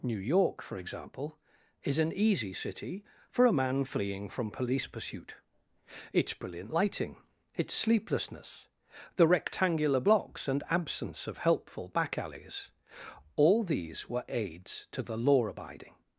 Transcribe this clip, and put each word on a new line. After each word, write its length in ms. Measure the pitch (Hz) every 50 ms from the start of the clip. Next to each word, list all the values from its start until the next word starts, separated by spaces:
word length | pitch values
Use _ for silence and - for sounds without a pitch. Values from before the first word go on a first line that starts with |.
| -
New 140 | 123 113
York, 440 | 101 95 113 160 190 185 - - -
for 160 | - - 117
example, 600 | 92 90 90 - 87 73 - - - 139 160 - _ _ _ _ _ _ _ _ _ -
is 140 | 156 135
an 140 | 156 156 160
easy 420 | 165 185 214 220 202 135 113 95 92
city 500 | - - 110 95 - 101 120 175 208 - - _ - - _
for 160 | _ - 247
a 80 | 240 190
man 300 | 135 131 131 131 139
fleeing 480 | 135 - - 123 101 101 98 95 101 98
from 200 | - - 113 107
police 380 | - - 127 120 123 120 -
pursuit. 480 | - - 113 - - - 90 - - - - _ _ _ _ _ _ _ _ _ _ - - - -
Its 220 | - 180 - - -
brilliant 360 | _ - 95 85 85 98 113
lighting, 480 | 143 170 208 208 - - 113 78 - - _ _ _ _ _ _ _
its 200 | - 160 - -
sleeplessness, 920 | - - 220 233 214 - - 143 113 - - - 78 - - - - - _ _ _ _ _ - - - - _
the 120 | - 170
rectangular 720 | 156 180 160 - - - - 190 180 165 156 151 147 135 131
blocks 480 | 131 202 220 180 - - - - -
and 160 | - 135 143 - -
absence 580 | 165 180 165 - - - - 90 80 - -
of 100 | 110 92
helpful 500 | - - 165 165 - - - - - 90
back 300 | 95 _ 165 160 - -
alleys, 540 | - 98 80 73 73 78 - - - - - _ _ _ _ - - - - - - - - _
all 280 | - 147 165 208 233 214
these 460 | 165 151 98 85 80 80 - - -
were 140 | 127 123 -
aids 600 | - 135 123 107 90 80 90 95 - - - - _
to 100 | - 135
the 140 | 113 - 113
law 280 | 113 120 139 143 131 113
abiding. 480 | 104 - - 85 71 73 - - - - _ _ _ _